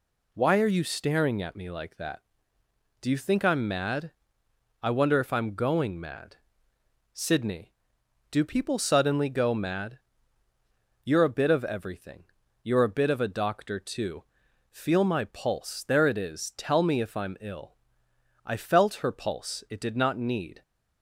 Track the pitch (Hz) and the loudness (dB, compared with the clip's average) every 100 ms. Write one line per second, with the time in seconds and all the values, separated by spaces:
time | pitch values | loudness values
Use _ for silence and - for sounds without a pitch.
0 | _ _ _ 98 135 196 220 185 156 - | _ _ _ 0 4 4 4 2 0 -2
1 | 147 156 151 110 85 - 90 85 78 - | 0 2 2 0 -4 -8 -10 -8 -10 -10
2 | 78 - _ _ _ _ _ _ _ _ | -10 -10 _ _ _ _ _ _ _ _
3 | 123 139 - 196 196 151 110 92 98 135 | -4 -2 0 2 2 2 0 -2 -2 -4
4 | 165 _ _ _ _ _ _ _ 117 120 | -6 _ _ _ _ _ _ _ -2 2
5 | 143 147 131 123 113 98 123 165 127 87 | 4 2 2 -2 -2 -2 0 0 -2 -4
6 | 80 67 - - _ _ _ _ _ _ | -10 -14 -18 -20 _ _ _ _ _ _
7 | _ - - 160 113 85 - _ _ _ | _ -10 0 2 0 -8 -14 _ _ _
8 | _ _ _ 143 151 247 - 262 - 143 | _ _ _ -2 0 -2 -2 -4 2 2
9 | 143 143 143 131 120 113 92 95 104 131 | 4 0 0 0 0 0 -2 -4 -8 -12
10 | _ _ _ _ _ _ _ _ _ _ | _ _ _ _ _ _ _ _ _ _
11 | - 160 156 123 143 156 120 104 95 87 | 0 4 4 4 2 2 0 -6 -8 -12
12 | - - _ _ _ _ 113 123 117 101 | -14 -20 _ _ _ _ 0 4 4 2
13 | 143 135 113 95 104 107 - 101 - - | 0 2 -2 0 -2 -4 -8 -8 -6 -6
14 | 101 76 _ _ _ _ _ - - 175 | -6 -6 _ _ _ _ _ -8 2 4
15 | 196 160 110 - 127 92 - - - 135 | 4 0 -4 -4 -4 -2 -6 -12 0 4
16 | 156 104 90 78 - - - 151 175 135 | 4 2 -6 -8 -12 -10 0 2 4 2
17 | 110 110 98 98 107 87 - _ _ _ | -2 -4 -6 -8 -10 -12 -14 _ _ _
18 | _ _ _ _ - 113 - 170 208 - | _ _ _ _ -8 -8 4 4 4 2
19 | 135 - 107 69 - - - 110 117 117 | -4 -2 -6 -6 -8 -12 -10 -8 -4 0
20 | 131 123 120 120 80 - _ _ _ _ | 0 0 -2 -4 -6 -16 _ _ _ _